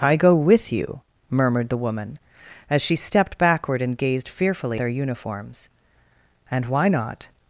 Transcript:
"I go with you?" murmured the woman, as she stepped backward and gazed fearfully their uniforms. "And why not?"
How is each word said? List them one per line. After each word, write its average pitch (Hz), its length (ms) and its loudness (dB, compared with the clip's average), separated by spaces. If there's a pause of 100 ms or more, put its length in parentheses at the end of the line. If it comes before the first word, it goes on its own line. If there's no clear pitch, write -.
"I 143 120 4
go 180 180 6
with 170 400 4
you?" 95 280 -6 (280)
murmured 120 400 0
the 123 80 -2
woman, 113 400 -6 (540)
as 147 100 2
she - 140 0
stepped - 420 0
backward 156 460 0
and 123 120 -2
gazed 131 340 -2
fearfully 143 520 -4
their 120 100 -2
uniforms. 120 800 -6 (840)
"And 123 160 -2
why 139 220 0
not?" 117 400 -4 (220)